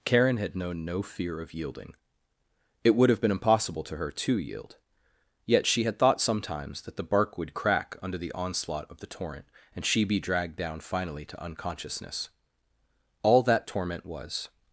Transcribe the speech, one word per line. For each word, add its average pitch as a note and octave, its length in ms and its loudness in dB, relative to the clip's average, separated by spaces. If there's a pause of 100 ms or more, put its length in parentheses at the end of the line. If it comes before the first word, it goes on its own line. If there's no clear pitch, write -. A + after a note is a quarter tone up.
Karen B2 320 4
had G2+ 180 -4
known F2 300 -4
no F2 160 -2
fear F2 380 -6
of E2 160 -10
yielding, D#2 400 -8 (880)
it A#2 80 8
would A#2+ 180 6
have A2 120 4
been G#2 120 2
impossible F#2+ 520 2
to D#2 120 -8
her D#2 140 -4
to A#2+ 280 0
yield; G#1 380 -8 (680)
yet A2+ 220 6
she - 160 2
had A2 160 -2
thought B2+ 220 4
sometimes D2+ 640 -2
that - 120 -14
the F#2+ 80 -6
bark G2+ 340 2
would E2 160 -4
crack - 480 0
under F#2 160 -6
the E2+ 140 -6
onslaught F2+ 580 -6
of - 100 -18
the - 100 -12
torrent - 380 -10 (280)
and F2 100 -8
she A2 200 2
be G2 160 2
dragged F2 340 -2
down D#2+ 240 -6
finally D#2+ 460 -4
to - 200 -12
unconsciousness. - 840 -8 (960)
All A#2+ 180 8
that A#2 240 2
torment F2 400 -6
was D2+ 440 -10 (220)